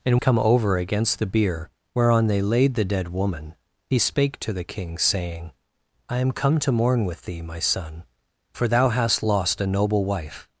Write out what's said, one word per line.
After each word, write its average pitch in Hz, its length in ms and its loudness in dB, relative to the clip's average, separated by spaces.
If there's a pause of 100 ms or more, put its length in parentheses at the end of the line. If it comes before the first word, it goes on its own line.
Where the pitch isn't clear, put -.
And 123 160 4
come 123 220 4
over 110 380 4
against 104 420 -2
the 113 60 0
bier 95 440 0 (240)
whereon 117 340 4
they 101 140 2
laid 120 340 2
the 110 100 0
dead 92 240 -2
woman, 85 460 -4 (340)
he 127 100 2
spake - 400 -2
to - 140 -6
the 90 100 -4
King, 85 340 -8
saying: 85 540 -4 (560)
"I 123 120 -2
am 131 120 2
come 147 280 2
to 143 120 0
mourn 120 340 2
with 85 180 -6
thee, 85 180 -8
my 82 180 -8
son, 82 440 -6 (500)
for 120 140 -2
thou 120 220 2
hast 113 320 0
lost 104 380 0
a 98 80 0
noble 101 380 0
wife. 90 420 -6 (120)